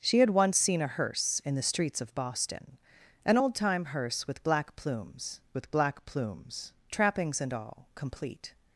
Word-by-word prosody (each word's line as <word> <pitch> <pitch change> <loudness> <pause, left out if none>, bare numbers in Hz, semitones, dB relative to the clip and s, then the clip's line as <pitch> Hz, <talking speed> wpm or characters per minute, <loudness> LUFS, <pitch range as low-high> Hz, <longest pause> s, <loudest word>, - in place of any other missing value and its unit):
She 230 - +4
had 255 -4 +8
once 195 -1 +6
seen 175 -4 +5
a 150 - 0
hearse 125 - 0
in 140 - -2
the 135 - -1
streets 150 +2 +1
of 120 0 -10
Boston, 125 -2 -4 0.4
an 210 +3 +6
old 260 0 +4
time 190 -5 +1
hearse 135 -6 -3
with 140 - -8
black 155 -2 +1
plumes 125 -9 -7
with 130 - -7
black 145 -2 +1
plumes, 115 -9 -7 0.2
trappings 185 -9 +2
and 130 -3 -4
all 110 -3 -10
complete. - - -9
150 Hz, 170 wpm, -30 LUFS, 130-190 Hz, 0.4 s, had